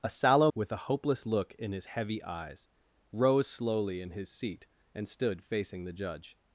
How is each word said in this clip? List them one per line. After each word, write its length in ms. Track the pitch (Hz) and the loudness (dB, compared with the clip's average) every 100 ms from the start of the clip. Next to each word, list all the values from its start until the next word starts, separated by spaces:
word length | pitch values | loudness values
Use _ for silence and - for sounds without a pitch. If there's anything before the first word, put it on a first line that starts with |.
A 60 | 117 | -6
sallow 400 | - 131 139 151 | 2 6 8 6
with 160 | 113 104 | 4 -4
a 60 | 104 | -4
hopeless 480 | - 139 143 135 | -2 0 2 0
look 280 | - 107 92 | 2 0 0
in 180 | - 110 | -6 -6
his 140 | 98 | -6
heavy 380 | - 120 107 110 | -6 -6 -4 -4
eyes 460 | 92 85 78 - - _ _ _ _ | -6 -8 -10 -14 -20 _ _ _ _
rose 360 | 107 127 135 139 | 2 4 6 2
slowly 560 | - 117 110 101 90 | -2 0 0 0 -4
in 80 | 90 | -6
his 200 | 90 92 | -8 -8
seat 360 | - 113 - - _ _ | -6 -6 -8 -16 _ _
and 140 | - 107 | -10 -8
stood 340 | - 120 90 | -2 -2 -2
facing 420 | - 110 98 92 | -2 -2 -2 -6
the 80 | 90 | -8
judge. 440 | 87 95 78 - - _ | -6 -6 -6 -14 -20 _